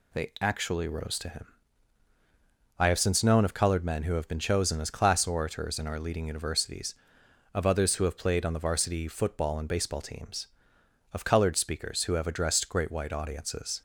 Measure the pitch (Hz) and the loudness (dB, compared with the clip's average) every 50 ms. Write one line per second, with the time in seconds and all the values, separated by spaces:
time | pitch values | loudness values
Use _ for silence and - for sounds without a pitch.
0 | _ _ _ 82 80 - _ - 98 104 104 - - - 92 85 82 80 80 80 | _ _ _ -4 -4 -4 _ 0 0 0 0 -2 -2 -2 -2 -2 0 -2 -4 -4
1 | 80 - - - - 85 - - - - _ _ _ _ _ _ _ _ _ _ | -4 -4 -6 -6 -6 -8 -10 -10 -16 -16 _ _ _ _ _ _ _ _ _ _
2 | _ _ _ _ _ _ _ _ _ _ _ _ _ _ _ - 90 87 87 - | _ _ _ _ _ _ _ _ _ _ _ _ _ _ _ 2 4 4 4 4
3 | - 104 92 - - 110 113 113 104 92 - - 104 98 95 90 87 85 80 78 | 2 2 2 4 6 6 6 6 6 4 2 4 4 4 4 2 0 -2 -2 -2
4 | 76 90 85 82 78 - 82 80 - - 101 98 95 87 82 78 78 - - - | -2 -2 -2 -2 -2 -4 -6 -4 0 2 2 4 4 2 0 -2 -4 -6 -2 2
5 | 107 98 90 - - 92 85 82 78 78 - - 78 78 78 - 78 76 78 78 | 4 4 4 4 2 0 0 -2 -2 -2 -4 -6 -6 -6 -6 -6 -6 -6 -6 -4
6 | 80 82 80 82 80 78 78 78 78 78 80 - - - - - - - - _ | -6 -6 -4 -4 -4 -6 -6 -4 -4 -2 -2 -2 -2 -2 -8 -10 -10 -10 -10 _
7 | _ _ _ _ _ _ _ _ _ _ - 101 87 95 95 98 98 92 - - | _ _ _ _ _ _ _ _ _ _ -4 2 2 4 4 4 4 2 4 2
8 | 95 87 - - - 92 87 87 85 82 82 80 82 82 82 82 - 87 87 82 | 2 0 0 0 0 2 2 2 2 0 -4 -2 -2 0 0 0 0 -2 -2 -4
9 | 82 78 - - 107 101 - - 78 76 76 78 78 78 87 85 - - - 73 | -4 -6 -2 -2 -2 -2 0 -2 -2 0 0 -2 -2 -2 -2 -2 -2 -2 -4 -8
10 | - - - - - - - - - _ _ _ _ _ _ _ _ _ _ _ | -8 -10 -12 -12 -14 -10 -10 -10 -10 _ _ _ _ _ _ _ _ _ _ _
11 | _ _ - - - - 117 110 104 90 80 - - - 80 - - - - - | _ _ -12 -8 2 4 6 6 6 6 4 0 -2 -2 -4 -6 -6 -8 -6 -4
12 | - - 87 82 80 85 78 - 85 80 - - - - - 92 80 76 80 80 | -2 0 0 0 0 -2 -2 -2 0 2 2 0 -2 0 0 -2 -2 0 -4 -6
13 | 76 76 78 76 76 76 73 73 - - - - - - - - | -6 -4 -6 -6 -6 -6 -8 -8 -8 -8 -8 -8 -8 -8 -8 -6